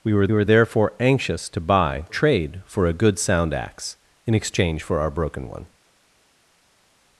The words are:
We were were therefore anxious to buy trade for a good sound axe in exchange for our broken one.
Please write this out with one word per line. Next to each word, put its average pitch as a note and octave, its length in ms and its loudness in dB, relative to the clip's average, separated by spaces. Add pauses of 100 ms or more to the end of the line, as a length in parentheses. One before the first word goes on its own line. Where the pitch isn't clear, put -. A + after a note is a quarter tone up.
We A2 100 0
were G2+ 180 4
were G#2 140 2
therefore A2 560 4
anxious B2 500 0
to G2+ 100 -6
buy E2 460 0
trade F#2 600 -2
for F#2 200 0
a E2+ 60 2
good G2+ 260 2
sound E2+ 340 0
axe - 440 -10 (300)
in A2+ 80 0
exchange E2+ 480 -2
for E2+ 180 -2
our D#2 100 -2
broken C#2+ 380 -6
one. G1+ 200 -16 (1500)